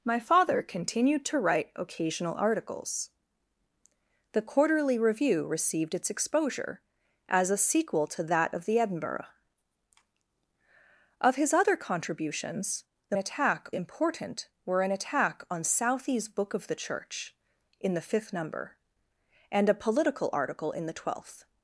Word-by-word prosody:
My 235 -2 +1
father 345 +9 +5
continued 245 - +1
to 300 - +1
write - - +2
occasional 165 -1 -3
articles. 225 - -2 1.2
The 215 - +1
Quarterly 290 +1 +3
Review 225 - +2
received 160 +1 0
its 185 +2 -1
exposure, 300 - -1 0.5
as 185 +1 +4
a 200 - +3
sequel 200 - +3
to 175 - -5
that 165 -1 +2
of 170 - -6
the 220 +2 +3
Edinburgh. 180 -9 -2 1.9
Of 250 +1 +5
his 300 +2 +2
other 380 +2 +6
contributions, 175 - -4 0.3
the 200 - +2
attack 225 +7 0
important 305 - -4 0.2
were 185 +1 +1
an 190 +1 +1
attack 230 +7 0
on 170 -2 -4
Southey's 245 - +2
Book 200 -1 -4
of - - -5
the - - -1
Church, - - -7 0.4
in 190 - -1
the 165 - -1
fifth 220 +5 -3
number, 165 -4 -7 0.7
and 205 +1 +3
a 205 - +7
political 300 - +1
article - - -2
in - - -6
the - - -6
twelfth. - - -8
215 Hz, 135 wpm, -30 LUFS, 180-280 Hz, 1.9 s, a